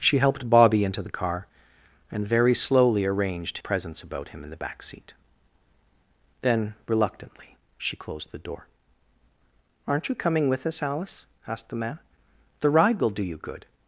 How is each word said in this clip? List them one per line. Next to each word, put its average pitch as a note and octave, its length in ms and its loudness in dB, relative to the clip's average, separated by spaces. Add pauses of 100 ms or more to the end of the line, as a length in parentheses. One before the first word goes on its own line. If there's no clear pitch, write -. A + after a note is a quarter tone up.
She - 160 2
helped B2 320 0
Bobby A2+ 340 8
into F#2+ 200 -2
the E2 80 -10
car F2+ 340 -4 (640)
and G#2 160 -4
very A#2+ 280 4
slowly A#2+ 500 4
arranged F#2+ 540 -4
presents F#2 460 -6
about D2 260 -10
him D2 160 -14
in D2+ 60 -12
the D#2+ 40 -12
back - 280 -12
seat. - 320 -14 (1300)
Then, A2+ 320 0 (120)
reluctantly, - 720 -2 (220)
she - 180 -8
closed - 340 -10
the - 60 -12
door. D#2+ 300 -10 (1200)
"Aren't C#3+ 200 0
you B3+ 80 -4
coming D#3+ 320 0
with C3 200 0
us, D#3+ 160 -4
Alice?" D3 420 -6 (220)
asked A2+ 220 -8
the B2 60 -10
man. A#2 240 -6 (640)
"The D3+ 80 2
ride E3+ 320 4
will A#2+ 80 2
do G#2+ 140 -2
you E2 160 -4
good." C#2+ 260 -12 (220)